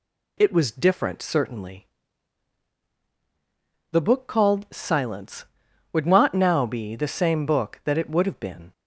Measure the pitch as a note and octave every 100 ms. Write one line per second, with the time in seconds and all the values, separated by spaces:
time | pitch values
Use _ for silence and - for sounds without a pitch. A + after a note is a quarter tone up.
0 | _ _ _ _ G#3 F3 C3 - E3+ F3+
1 | G2+ F2+ - D#3 C3 A#2 F#2 F#2+ _ _
2 | _ _ _ _ _ _ _ _ _ _
3 | _ _ _ _ _ _ _ _ _ E3
4 | D3+ C4 - A3+ G3+ G3+ G#3 - - D3+
5 | B2 G2+ G2 - - _ _ _ _ D#3+
6 | D3 F#3+ C4 F#3+ F#3 E3 A#2+ A#2 G#2+ A2+
7 | D3 - E3+ D#3+ D3 D3 G#2 - - D3
8 | - D#3 F#3 - G2 E2+ F2 _